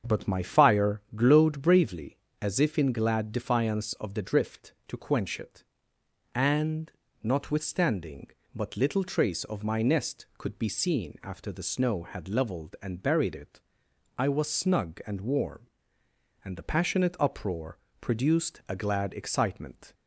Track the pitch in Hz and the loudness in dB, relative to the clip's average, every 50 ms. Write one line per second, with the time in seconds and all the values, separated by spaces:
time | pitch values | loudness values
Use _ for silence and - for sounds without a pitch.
0 | - - 110 104 - - 95 92 87 - - - 147 127 107 104 101 104 104 104 | 0 0 -2 0 0 -2 -2 -2 -2 4 6 8 8 8 8 6 4 2 0 -2
1 | _ _ 113 107 117 127 147 156 160 160 147 139 135 165 185 185 160 113 92 82 | _ _ -2 2 6 8 8 8 6 4 0 0 2 4 6 6 4 2 -2 -8
2 | 71 - - _ _ _ _ _ 104 104 98 123 147 151 - - 143 135 117 117 | -10 -10 -14 _ _ _ _ _ -4 -2 2 2 2 2 2 2 2 2 2 2
3 | 110 113 113 110 110 107 107 120 - - 123 117 113 110 107 107 104 - - - | 0 2 2 0 -2 -2 -4 -6 0 2 2 2 2 2 0 -2 -4 -6 -8 -8
4 | - 101 101 107 95 - - 147 123 - - - - - _ _ _ - - - | -8 -4 -4 -6 -4 2 2 2 2 2 -6 -20 -20 -20 _ _ _ -12 -10 -10
5 | - - 147 120 98 - - - - - _ - _ _ _ _ _ _ _ _ | -2 0 0 0 0 -2 -6 -10 -10 -14 _ -20 _ _ _ _ _ _ _ _
6 | _ _ _ _ _ _ _ 123 135 143 147 151 156 160 156 156 160 - _ _ | _ _ _ _ _ _ _ 0 0 2 2 2 0 -2 -2 -4 -6 -10 _ _
7 | _ _ _ _ - 110 131 139 - - 147 151 - - - - 180 151 110 92 | _ _ _ _ -2 0 0 0 0 -2 -4 -2 -2 -4 0 0 2 2 2 -2
8 | 82 80 71 67 - - _ _ _ _ - 107 107 - - 104 123 123 - 196 | -4 -8 -10 -12 -14 -16 _ _ _ _ -6 -6 -6 -6 0 0 0 2 2 -2
9 | 185 - - - 143 104 85 - - - 110 101 107 107 110 110 110 123 160 156 | -2 0 0 2 2 2 0 -4 -6 -8 -8 -4 -2 -2 0 2 2 2 2 2
10 | - - - - - _ _ _ - 101 - _ 113 107 - - - 185 165 120 | 0 -4 -12 -12 -20 _ _ _ -8 -8 -4 _ -4 -4 -2 -2 -2 0 0 0
11 | 87 76 - - - 101 92 - - 104 90 98 92 - - - 127 123 107 87 | -2 -4 -12 -12 -10 -10 -10 -8 -8 -8 -8 -6 -8 -6 -2 0 0 0 0 -2
12 | 87 - - 92 80 90 101 123 131 110 92 82 78 78 - - - 95 90 87 | -4 -6 -10 -10 -6 -2 0 0 0 0 -4 -8 -8 -10 -14 -10 -8 -8 -8 -2
13 | - 135 156 165 127 90 76 71 73 _ - - _ _ _ _ _ _ _ _ | -2 0 2 2 0 0 -2 -8 -14 _ -20 -20 _ _ _ _ _ _ _ _
14 | _ _ _ - 131 143 139 147 151 - - - - 185 185 139 95 82 85 - | _ _ _ -2 0 0 2 0 -2 -2 -4 -2 2 2 2 2 0 -4 -8 -12
15 | - - 104 92 98 117 143 135 104 76 67 - - _ _ _ _ _ _ _ | -8 -6 -6 -4 -2 0 0 0 0 -2 -6 -14 -18 _ _ _ _ _ _ _
16 | _ _ _ _ _ _ _ _ _ 98 92 - - - - 160 175 - - 185 | _ _ _ _ _ _ _ _ _ -8 -8 -8 -6 -2 0 0 0 0 0 0
17 | 180 175 175 - 151 139 - - - 104 87 82 78 80 - _ _ _ _ _ | 0 0 2 0 0 0 0 -4 -4 -4 -4 -4 -6 -10 -14 _ _ _ _ _
18 | - - 117 110 127 151 165 165 - - - - - - 98 92 104 104 101 98 | -4 -4 -2 0 2 2 2 2 0 -4 -10 -12 -8 -8 -6 -4 -2 0 0 0
19 | 101 98 - 107 - - - - 120 101 - - 76 65 - _ - - _ _ | 0 -2 -4 -8 -8 -4 0 0 0 0 0 -6 -12 -12 -12 _ -20 -20 _ _
20 | _ | _